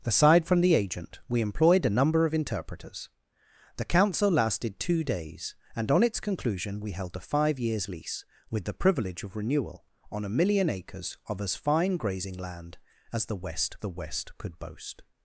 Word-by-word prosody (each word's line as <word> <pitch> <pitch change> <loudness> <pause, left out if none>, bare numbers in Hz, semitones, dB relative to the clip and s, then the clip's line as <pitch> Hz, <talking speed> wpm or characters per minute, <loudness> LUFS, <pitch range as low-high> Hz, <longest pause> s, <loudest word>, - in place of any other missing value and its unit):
Aside 150 +8 +7
from 180 0 +4
the 180 -1 +6
agent, 90 - -1
we 120 -1 +2
employed 160 - +4
a 105 +4 +2
number 160 +4 +4
of 160 - -1
interpreters; 155 -2 -5 0.7
the - - -3
council 200 +2 +4
lasted 115 - +1
two 170 -2 +1
days, 90 - -5 0.2
and 115 +2 -1
on 140 - +6
its 235 -1 +3
conclusion 105 - -3
we 105 -1 -6
held 90 0 -7
a - - -5
five 150 - 0
years' 110 -5 -1
lease, 90 -4 -7 0.2
with 110 -5 -3
the - - -6
privilege 120 - +1
of 100 -1 -10
renewal, 115 +4 -2 0.3
on 105 0 -4
a 100 +2 -4
million 190 +2 +3
acres 95 -2 -7
of 105 -2 -5
as 100 -4 -1
fine 170 +5 +1
grazing 95 - -4
land 85 -2 -10 0.3
as 115 -1 -1
the 105 -4 -5
West 90 +1 -2
the 105 -4 -5
West 85 -3 -6
could 85 - -9
boast. - - -11
110 Hz, 180 wpm, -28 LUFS, -, 0.7 s, Aside